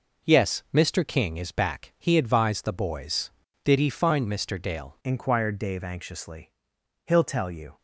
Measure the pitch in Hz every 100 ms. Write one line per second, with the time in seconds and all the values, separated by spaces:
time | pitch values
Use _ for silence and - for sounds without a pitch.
0 | _ _ - 151 101 - _ 143 156 -
1 | - 139 92 82 87 - 92 71 - _
2 | - 170 120 117 110 104 - 90 92 76
3 | 65 - - _ _ _ - 139 147 -
4 | 165 151 107 104 - 92 92 80 67 -
5 | 127 127 - 120 107 101 104 92 92 90
6 | - 85 - 80 - _ _ _ _ _
7 | - 170 160 131 92 82 76 -